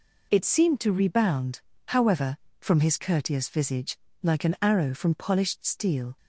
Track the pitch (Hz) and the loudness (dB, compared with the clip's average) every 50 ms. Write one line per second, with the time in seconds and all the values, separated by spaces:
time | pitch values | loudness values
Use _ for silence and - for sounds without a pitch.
0 | _ _ _ _ _ _ 208 196 - - - - 330 349 302 - - 220 185 185 | _ _ _ _ _ _ 0 0 2 0 2 2 4 2 2 0 0 0 2 2
1 | 196 185 - 233 220 190 151 131 127 127 123 - _ - - - _ - - 254 | 0 2 2 2 2 2 0 0 -2 -4 -6 -8 _ -20 -20 -20 _ -2 0 2
2 | 233 226 185 143 139 131 143 _ - - _ _ - - 175 151 151 160 156 - | 2 2 2 2 0 -4 -4 _ -12 -20 _ _ 0 2 2 4 4 2 0 -2
3 | - - 180 151 - - 147 135 127 - - 156 143 - 131 127 127 - - _ | -2 -2 -2 -2 0 -2 -4 -4 -4 -4 -4 -4 -2 -2 -4 -4 -4 -8 -12 _
4 | - - - _ - 170 160 151 - 165 170 - - 208 214 190 151 131 131 - | -16 -20 -16 _ -2 0 0 0 0 -2 -2 0 0 2 2 2 0 -2 -4 -2
5 | - 170 160 - - - 196 185 196 - - _ - - - _ - 190 151 131 | 0 -2 -2 -2 -2 -2 0 0 0 -4 -6 _ -8 -8 -8 _ -2 -2 -2 -2
6 | 123 123 131 _ _ | -4 -8 -12 _ _